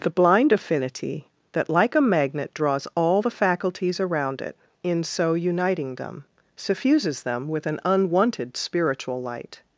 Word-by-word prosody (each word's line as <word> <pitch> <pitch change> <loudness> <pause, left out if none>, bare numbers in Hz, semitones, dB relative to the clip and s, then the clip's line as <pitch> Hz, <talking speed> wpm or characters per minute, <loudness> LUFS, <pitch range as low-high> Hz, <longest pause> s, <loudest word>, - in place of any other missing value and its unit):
The - - 0
blind 180 - +5
affinity 145 -6 -1 0.3
that 160 -1 -1
like 175 +9 +3
a 310 - +5
magnet 150 - +1
draws 140 -2 -1
all 170 +4 +3
the 240 - 0
faculties 180 -3 -1
around 150 -8 -2
it, - - -9 0.2
in 170 -2 -1
so 165 +1 0
uniting 175 -5 -1
them, 145 - -11 0.3
suffuses 195 - 0
them 125 +3 -4
with 155 0 -4
an 155 0 -3
unwonted 190 - +1
spiritual 135 -6 -2
light. 120 -1 -10
170 Hz, 145 wpm, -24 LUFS, 140-185 Hz, 0.3 s, blind